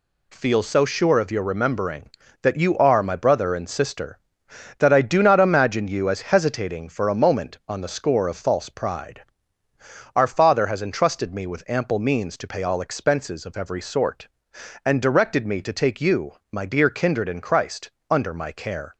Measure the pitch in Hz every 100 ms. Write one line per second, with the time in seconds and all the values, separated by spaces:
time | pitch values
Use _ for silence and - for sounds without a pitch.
0 | _ _ _ - 131 117 101 143 139 -
1 | 170 135 107 107 98 95 127 113 95 76
2 | - _ _ _ 131 131 180 165 139 117
3 | 98 90 123 139 90 87 85 - 135 -
4 | 73 - _ _ _ - - - 147 139
5 | 123 180 202 196 190 160 127 110 104 98
6 | 95 98 - 190 156 127 95 85 82 -
7 | 104 104 160 127 82 - - 101 90 -
8 | 151 120 90 85 - 95 - - 110 85
9 | 71 - _ _ _ _ _ _ - -
10 | - - 127 - 160 123 101 101 101 -
11 | 170 - 101 98 92 85 - 123 123 107
12 | 117 135 90 - 98 101 92 90 87 -
13 | - 143 - 82 92 101 92 92 - 139
14 | 98 - - _ _ - - - 131 135
15 | 131 147 214 143 107 98 104 - 139 120
16 | 156 139 73 - _ 101 98 135 147 -
17 | 180 127 92 87 - 160 - - - _
18 | _ 156 92 85 78 - 110 87 71